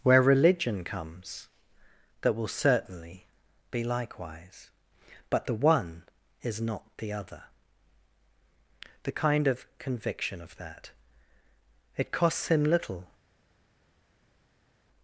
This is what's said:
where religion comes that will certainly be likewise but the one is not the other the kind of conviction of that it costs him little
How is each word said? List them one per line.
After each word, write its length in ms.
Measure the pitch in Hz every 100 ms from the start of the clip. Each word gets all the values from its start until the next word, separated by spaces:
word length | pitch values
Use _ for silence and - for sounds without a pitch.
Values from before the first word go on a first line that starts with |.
where 180 | 127 131
religion 600 | 127 139 160 180 123 101
comes 640 | 87 101 80 85 90 - - _ _ - - _ _ _
that 140 | 127
will 120 | 110 110
certainly 800 | - 143 120 - 87 82 92 _ _ _ _ _
be 140 | 120
likewise 840 | 120 123 120 - 82 80 90 - - _ _ _ - - _
but 200 | 123 -
the 80 |
one 480 | 110 147 151 87 82 - _ _ _
is 180 | 120 107
not 240 | 113 104 _ -
the 140 | 107
other 320 | 104 95 76 - _ _ _ _ _ _ _ _ _ _ _ _ _ - -
the 80 | -
kind 340 | - 156 151 143
of 200 | 123 - _
conviction 640 | - 120 110 - - 90
of 120 | 85 -
that 340 | 85 80 - _ _ _ _ _ _ _ _ _ _ -
it 160 | 139
costs 360 | - 170 - -
him 140 | 156
little 460 | 147 170 - 90 92 _ _ _ _ _ _ _ _ _ _ _ _ _ _ _ _ _ _ _